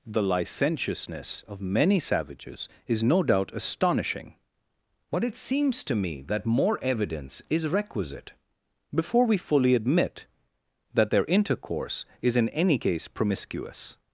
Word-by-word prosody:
The 110 -1 -1
licentiousness 90 -2 -1
of 100 -1 -12
many 130 - +3
savages 75 - -3 0.2
is 115 -1 0
no 165 +11 +4
doubt 95 - +1
astonishing, - - 0 0.7
but - - 0
it 240 -2 -3
seems 270 +1 +2
to 130 - +1
me 85 -10 -3
that 105 - -4
more 140 - +2
evidence 100 - -2
is 160 0 +1
requisite, 115 - -4 0.6
before 235 +11 +3
we 220 -2 +4
fully 140 -8 +3
admit 130 +9 +1 0.7
that 110 -1 +3
their 100 -2 +3
intercourse 200 +5 0 0.2
is 125 0 +2
in 115 -2 +4
any 160 -3 +2
case 85 -9 -1
promiscuous. 105 -3 -3
120 Hz, 130 wpm, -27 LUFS, -, 0.7 s, no